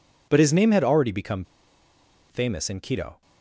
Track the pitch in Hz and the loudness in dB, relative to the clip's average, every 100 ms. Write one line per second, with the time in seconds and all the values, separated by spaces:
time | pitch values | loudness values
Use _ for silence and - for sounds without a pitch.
0 | _ _ _ 147 151 165 226 202 123 147 | _ _ _ 2 4 4 4 2 2 2
1 | 123 98 - 98 90 _ _ _ _ _ | 0 -4 -6 -8 -8 _ _ _ _ _
2 | _ _ _ - 123 87 - 95 - 120 | _ _ _ -6 -4 -4 -8 -10 -8 -8
3 | 65 - _ _ | -8 -16 _ _